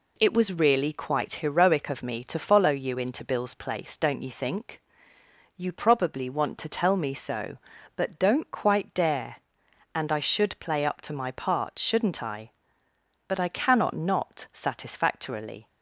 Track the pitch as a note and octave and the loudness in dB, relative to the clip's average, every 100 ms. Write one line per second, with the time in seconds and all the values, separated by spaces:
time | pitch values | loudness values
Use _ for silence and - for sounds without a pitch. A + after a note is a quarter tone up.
0 | _ - G#3+ A3+ G#3+ E3+ D3+ C3+ D3 - | _ 2 4 4 2 4 4 4 0 -4
1 | - C#3 G2+ - D3+ C#3+ F3+ D3+ - C3+ | -2 -2 -2 -4 -2 4 6 4 0 -6
2 | B2 A#2 B2+ E3 - D#3 F3 C#3 C3 B2 | -4 -6 -6 -8 4 6 6 2 -2 -2
3 | B2+ - - B2+ B2 - - A2+ - - | -4 -6 -2 -2 -2 -8 -6 -6 -8 -2
4 | D3+ B2+ C3 - B2+ F#3+ - - _ _ | 0 0 -6 -6 -4 -4 -8 -20 _ _
5 | _ _ _ _ _ - F3+ - A3 A#3 | _ _ _ _ _ -8 -8 0 4 4
6 | E3+ C#3 B2+ C#3+ D3+ - D#3+ - F3+ G3 | 2 -2 -4 0 -2 -2 -6 0 2 2
7 | D3 C#3 - A#2 G2 - - - - - | 0 -4 -4 -4 -6 -10 -18 -20 -14 -6
8 | E3+ D#3+ F#3+ C#4 - - G#3 G3+ - - | -6 2 2 2 -2 0 2 2 0 0
9 | E3 C#3 A#2 A#2 _ _ _ _ _ D#3+ | 0 0 -6 -14 _ _ _ _ _ -4
10 | D3+ D3+ - - G#3 - - D3+ D3 - | 0 0 0 2 0 -2 -2 0 0 -2
11 | - D3 B2+ - - D#3+ A2 - - A3+ | -8 -6 -6 -4 -2 0 -2 -4 0 2
12 | A3 - A#2 G#2+ A2 _ _ _ _ _ | 2 0 -6 -8 -12 _ _ _ _ _
13 | _ _ _ F#3+ F3+ - - B3 E3 - | _ _ _ -2 -2 0 2 4 4 0
14 | E3 F3+ - - - - C#3 - - - | 0 0 -2 -10 -14 -6 -6 -4 -10 0
15 | - - - A2+ A2 A2 A2+ _ | -2 0 -8 -6 -8 -12 _ _